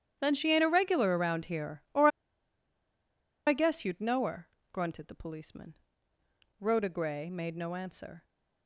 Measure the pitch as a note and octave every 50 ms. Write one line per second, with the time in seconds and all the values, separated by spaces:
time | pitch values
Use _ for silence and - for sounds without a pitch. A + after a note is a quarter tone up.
0 | _ _ _ _ C4+ D4 D4 C#4+ - D#4 D#4 D#4+ D#4+ D#4+ E4 F4+ G4 F#4 F#4+ D4+
1 | A3 F#3+ F3+ F3 F3 E3+ E3 E3 E3 - F3 D#3 D3+ D3+ D3+ C#3+ _ _ _ C#4
2 | D4 D4 - _ _ _ _ _ _ _ _ _ _ _ _ _ _ _ _ _
3 | _ _ _ _ _ _ _ _ _ D4 C#4+ B3 D#4 E4 D4+ - - F#3+ F3 _
4 | G#3+ A3+ B3 C4 A#3+ E3 - F3 E3+ _ _ _ _ _ - F#3+ F3 E3+ E3 -
5 | D3+ - - _ - E3 D#3+ D#3 D#3 - - - - E3 D#3 _ _ _ _ _
6 | _ _ _ _ _ _ _ _ _ _ _ _ G3 G#3+ A3+ A3+ G3+ F#3+ D#3+ F#3
7 | D#3+ D3+ D3 D3 D#3 F3 F3+ F3 E3 E3 D#3+ E3+ E3+ E3+ F3 F#3 F#3 F#3 - -
8 | - - - E3 _ _ _ _ _ _ _ _ _